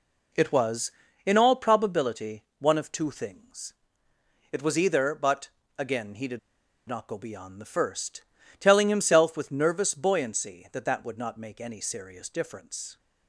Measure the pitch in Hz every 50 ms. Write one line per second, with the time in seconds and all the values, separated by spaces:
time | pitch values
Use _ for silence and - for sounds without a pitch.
0 | _ _ _ _ _ _ _ - 156 - - 135 117 113 117 117 - - _ _
1 | _ _ _ _ _ 190 202 214 233 254 254 254 - 220 220 214 220 208 170 165
2 | 135 120 110 - 110 107 110 104 _ _ _ _ 135 151 156 156 147 - - -
3 | 160 147 - - 123 104 92 - _ _ _ - - - _ _ _ _ _ _
4 | _ _ _ _ _ _ _ _ _ _ - 131 135 156 139 156 180 190 156 139
5 | 131 143 156 - 139 139 143 - - - _ _ _ _ _ - 143 123 135 120
6 | 107 104 101 101 135 131 123 117 _ _ _ _ _ _ _ _ _ - 127 113
7 | - - 117 98 120 113 104 92 92 95 95 98 117 - - 175 147 101 - -
8 | - - _ - _ _ _ _ _ - - _ - 196 202 202 208 208 208 208
9 | - - 170 160 165 165 - 156 143 - 143 139 151 165 170 175 202 - - 143
10 | 135 196 196 170 135 113 104 - - 107 90 87 90 - - 131 113 135 127 -
11 | - 117 107 110 123 113 104 113 110 110 101 - 117 120 113 98 - - - 107
12 | 95 92 92 90 90 - _ 165 160 - - 98 - _ - - - - - _
13 | _ _ _ _ _